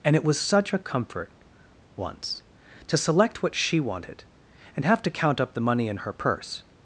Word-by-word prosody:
And 150 Hz, 0 st, +5 dB
it 155 Hz, -, +3 dB
was 150 Hz, -1 st, +3 dB
such 205 Hz, 0 st, +3 dB
a 195 Hz, -, +2 dB
comfort, 125 Hz, -, -5 dB, 0.6 s
once, -, -, -6 dB, 0.5 s
to 160 Hz, -, +2 dB
select 190 Hz, +9 st, +3 dB
what 180 Hz, -, 0 dB
she 165 Hz, -, +3 dB
wanted, 105 Hz, -, -6 dB, 0.5 s
and -, -, -3 dB
have 225 Hz, +1 st, +5 dB
to 180 Hz, -, 0 dB
count 155 Hz, -5 st, +1 dB
up 130 Hz, -, -1 dB
the 120 Hz, -, -4 dB
money 120 Hz, 0 st, +2 dB
in 105 Hz, -2 st, -4 dB
her -, -, -7 dB
purse! -, -, -3 dB
155 Hz, 195 wpm, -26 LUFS, 120-190 Hz, 0.6 s, And